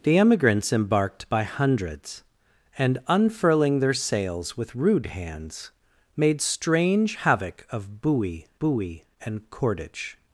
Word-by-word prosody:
The 155 Hz, +4 st, +5 dB
emigrants 125 Hz, -, +5 dB
embarked 100 Hz, -3 st, -1 dB
by 110 Hz, -2 st, +1 dB
hundreds, 105 Hz, -, -3 dB, 0.5 s
and 130 Hz, -1 st, +1 dB
unfurling 170 Hz, -8 st, +3 dB
their 135 Hz, 0 st, +2 dB
sails 95 Hz, -10 st, -3 dB
with 115 Hz, 0 st, -7 dB
rude 185 Hz, -, +1 dB
hands, 80 Hz, -4 st, -11 dB, 0.5 s
made 150 Hz, -1 st, +2 dB
strange 180 Hz, +8 st, +1 dB
havoc 100 Hz, -, 0 dB
of 105 Hz, -2 st, -10 dB
buoy 105 Hz, -, -2 dB
buoy 105 Hz, -, -3 dB, 0.2 s
and 110 Hz, -1 st, -9 dB
cordage. -, -, -5 dB
125 Hz, 115 wpm, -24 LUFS, 100-155 Hz, 0.5 s, The